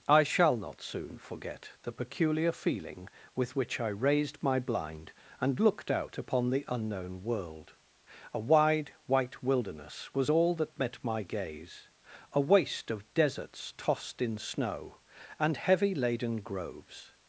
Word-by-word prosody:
I 155 Hz, +1 st, +9 dB
shall 150 Hz, -2 st, +5 dB
not 105 Hz, -, -9 dB
soon -, -, -7 dB
forget -, -, -10 dB
the 120 Hz, -, -5 dB
peculiar 155 Hz, +7 st, +1 dB
feeling 90 Hz, -, -4 dB, 0.3 s
with 130 Hz, +1 st, -2 dB
which 130 Hz, -3 st, -1 dB
I 115 Hz, -2 st, 0 dB
raised 145 Hz, +7 st, +1 dB
my 130 Hz, -1 st, +2 dB
blind 80 Hz, -11 st, -4 dB, 0.3 s
and 130 Hz, 0 st, +1 dB
looked 215 Hz, -2 st, +3 dB
out -, -, -2 dB
upon 125 Hz, -1 st, 0 dB
the 135 Hz, +2 st, 0 dB
unknown 95 Hz, -6 st, -4 dB
world: 90 Hz, -9 st, -5 dB, 0.6 s
a -, -, -2 dB
wide, 155 Hz, +4 st, +5 dB
white 130 Hz, -1 st, +1 dB
wilderness 95 Hz, -, -2 dB
was 135 Hz, +2 st, +2 dB
all 170 Hz, +3 st, +5 dB
that 155 Hz, -2 st, -3 dB
met 125 Hz, -2 st, -3 dB
my 110 Hz, -3 st, -1 dB
gaze; 75 Hz, -3 st, -8 dB, 0.4 s
a 145 Hz, -, +2 dB
waste 175 Hz, -1 st, +4 dB
of 105 Hz, -1 st, -6 dB
Deserts 155 Hz, -4 st, 0 dB
tossed -, -, -2 dB
in 115 Hz, -3 st, 0 dB
snow, -, -, -5 dB, 0.4 s
And 155 Hz, -1 st, +2 dB
heavy 190 Hz, +1 st, +4 dB
laden 120 Hz, -3 st, 0 dB
groves. 95 Hz, -4 st, -9 dB
125 Hz, 145 wpm, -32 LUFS, 110-150 Hz, 0.6 s, I